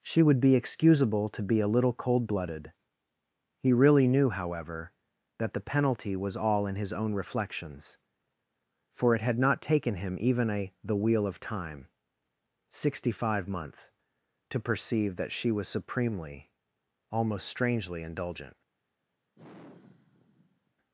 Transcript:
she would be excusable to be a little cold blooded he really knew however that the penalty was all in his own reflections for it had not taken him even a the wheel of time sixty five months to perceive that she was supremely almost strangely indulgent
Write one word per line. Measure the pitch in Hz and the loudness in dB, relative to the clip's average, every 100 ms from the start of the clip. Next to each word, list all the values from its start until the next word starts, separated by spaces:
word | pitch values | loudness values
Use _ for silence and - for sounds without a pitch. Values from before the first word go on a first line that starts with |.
she | - 165 | 0 4
would | 156 135 | 6 6
be | 135 | 6
excusable | 127 - - 160 151 120 104 107 | 4 2 2 6 6 4 2 -2
to | - | -4
be | 98 110 | 0 2
a | 104 | 4
little | 117 123 | 2 2
cold | 120 127 123 110 | 0 0 0 2
blooded | 101 87 80 80 _ _ _ _ _ _ _ _ _ | -2 -2 -6 -12 _ _ _ _ _ _ _ _ _
he | 127 | 2
really | 123 143 143 127 | 6 8 8 6
knew | 131 135 | 4 2
however | 98 87 85 82 82 87 _ _ _ _ - | 0 -6 -6 -8 -10 -10 _ _ _ _ -6
that | 110 | -4
the | - | -4
penalty | - 143 143 120 104 | -2 0 2 0 -4
was | 95 98 | -4 -4
all | 98 107 104 101 | -2 0 0 0
in | |
his | 98 98 | -4 -6
own | 101 110 | -4 -2
reflections | 101 92 120 101 - 78 71 - - _ _ _ _ _ _ _ _ _ | -4 -4 -4 -4 -8 -10 -14 -16 -20 _ _ _ _ _ _ _ _ _
for | - 123 | 0 2
it | 113 | 4
had | 117 117 | 2 2
not | 131 131 | 2 0
taken | - 156 - | 0 0 0
him | 95 95 90 | -4 -4 -2
even | 120 123 113 | 0 0 0
a | 104 95 _ | -2 -6 _
the | 101 | -4
wheel | 104 110 113 | -2 2 0
of | 101 87 | 0 -6
time | - 107 82 73 69 _ _ _ _ _ _ _ _ | -8 -8 -8 -12 -18 _ _ _ _ _ _ _ _
sixty | - 147 - 127 | -4 -4 -2 -4
five | 101 113 107 90 | -2 -2 -2 -4
months | 92 73 - - _ _ _ _ _ _ | -6 -8 -14 -20 _ _ _ _ _ _
to | 123 | -6
perceive | 117 107 - 110 104 | -2 -4 -2 -2 -2
that | 90 80 | -4 -8
she | - 120 | -4 -2
was | 104 95 | -2 -4
supremely | 110 - - 120 101 78 71 - _ _ _ _ _ _ | -6 -6 -4 -4 -4 -8 -14 -18 _ _ _ _ _ _
almost | 113 113 101 - | -2 -2 -2 -6
strangely | - 120 120 90 85 | -2 0 0 -4 -8
indulgent | 82 82 87 80 69 _ _ _ _ _ _ _ _ _ - - - - - _ _ _ _ _ _ _ _ _ _ | -8 -6 -8 -8 -14 _ _ _ _ _ _ _ _ _ -20 -20 -20 -20 -20 _ _ _ _ _ _ _ _ _ _